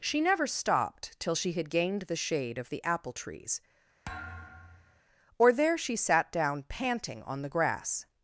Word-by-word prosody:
She 300 - 0
never 375 +5 +4
stopped - - -1
till 165 -2 -1
she 175 +2 0
had 165 -3 -4
gained 175 +5 0
the 170 -2 -4
shade 135 -7 -2
of 125 -1 -7
the 145 - -7
apple 170 -6 -2
trees, - - -5 1.8
or 240 +1 +9
there 310 +6 +3
she 260 -8 -2
sat 165 -5 +3
down 145 -4 -1
panting 235 - -4
on 135 +1 -7
the 145 - -6
grass. 165 +1 0
170 Hz, 160 wpm, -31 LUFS, 145-235 Hz, 1.8 s, or